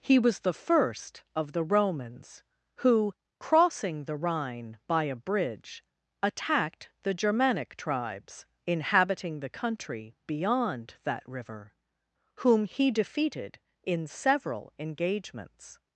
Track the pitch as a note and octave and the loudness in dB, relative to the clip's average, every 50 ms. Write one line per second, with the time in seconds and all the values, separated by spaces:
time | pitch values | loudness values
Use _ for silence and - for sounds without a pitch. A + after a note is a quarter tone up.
0 | _ - C4+ C4 G#3+ A#3+ G#3+ - - F#3+ - - - - E4+ D#4+ G3 A#2+ G#2+ - | _ 6 6 6 6 4 2 2 -2 -2 -2 -2 0 2 4 4 4 2 -2 -8
1 | - - - - _ _ _ D#3+ D#3 D3 D3 E3+ E3 D#3+ G3+ G#3 G#3 G3 E3+ C#3+ | -14 -16 -18 -20 _ _ _ -4 -4 -2 -2 -4 0 2 2 2 4 2 -2 -4
2 | B2 A#2 A#2+ B2+ - - - - _ _ _ _ _ _ _ - - B3+ A#3 A3 | -6 -10 -12 -16 -18 -20 -20 -20 _ _ _ _ _ _ _ 2 4 6 6 6
3 | G#3+ G#3 - _ _ _ _ _ - - D#4+ D#4 F4 F4 - - - F3+ D#3 D3+ | 4 0 -4 _ _ _ _ _ 0 4 6 6 6 6 2 -2 -4 -4 -4 -4
4 | C#3+ C#3+ D3+ D3 D#3+ F3 E3 D#3+ C#3+ B2+ A#2+ A#2+ A#2 A2+ A2 - _ - E3 D#3+ | -6 -6 -6 -2 -2 -2 0 -2 -2 -4 -6 -10 -10 -12 -14 -16 _ 0 2 2
5 | D#3 D3 C3 A#2+ _ F#3 G3+ G#3 E3+ B2+ A2 - - - - - _ _ _ _ | 2 0 -4 -6 _ -2 0 0 0 -2 -4 -8 -12 -18 -18 -18 _ _ _ _
6 | _ _ _ _ - G3+ _ - - - D#4 B3 D#3+ D#3+ - _ - - _ _ | _ _ _ _ -2 -2 _ -4 -2 0 2 2 2 0 -4 _ -20 -20 _ _
7 | _ G3 F#3+ F3 - G#3 G#3+ A3+ C4 C4+ A3+ D#3+ B2 _ - - - E3+ C#3 B2+ | _ -4 -2 0 0 0 2 4 2 2 2 0 -4 _ -12 -10 -4 -4 -2 -2
8 | A#2+ A2+ G2 G2+ - - - - - _ _ _ _ - F3 E3 D3 - G#3 F#3+ | -2 -6 -8 -10 -12 -18 -20 -20 -20 _ _ _ _ -2 -2 -2 0 4 4 4
9 | F#3 F#3 G3 - - E3+ D#3 D3 C#3 B2+ - - - A#3 A3+ - - - B2+ A2 | 4 4 0 -4 -4 -8 -6 -6 -8 -10 -8 -6 -4 -4 -4 -6 -6 -8 -8 -8
10 | A2 A2 _ _ _ - D#3 D3+ E3+ G3+ A#3+ C4 B3 G3+ C#3 A#2+ A2+ - - _ | -10 -14 _ _ _ -6 -4 -2 0 0 0 0 0 -2 -2 -6 -8 -14 -18 _
11 | _ D3 B2 - - - B2+ B2+ A#2 - A2 G#2+ G#2 G#2 _ _ _ _ _ _ | _ -4 -4 -4 -8 -10 -10 -10 -10 -10 -12 -14 -14 -18 _ _ _ _ _ _
12 | _ _ _ _ _ _ _ - - B3+ A3+ G#3+ G#3+ - - - C4+ C4+ A3 A3+ | _ _ _ _ _ _ _ 2 4 6 6 6 4 -2 0 0 2 2 2 0
13 | G3 - - D4 D#4 D4+ - C#3 G#2 G2+ - - _ _ _ _ _ F#3+ F3 E3 | -2 -2 -2 -2 -2 -2 -4 -6 -10 -10 -12 -18 _ _ _ _ _ -2 -2 -2
14 | D#3+ D3 - - - C4+ C#4 C#4+ - D#3+ A#2+ G#2+ - - _ - D#3 D#3+ D3+ - | -4 -8 -10 -2 0 0 0 2 -2 -6 -6 -6 -8 -14 _ -10 -8 -8 -4 -2
15 | E3+ F3+ G3+ G#3+ F#3 - - A#2 F2+ - _ _ - - - _ _ _ _ | -2 -2 -2 -4 -6 -10 -12 -12 -12 -12 _ _ -20 -20 -20 _ _ _ _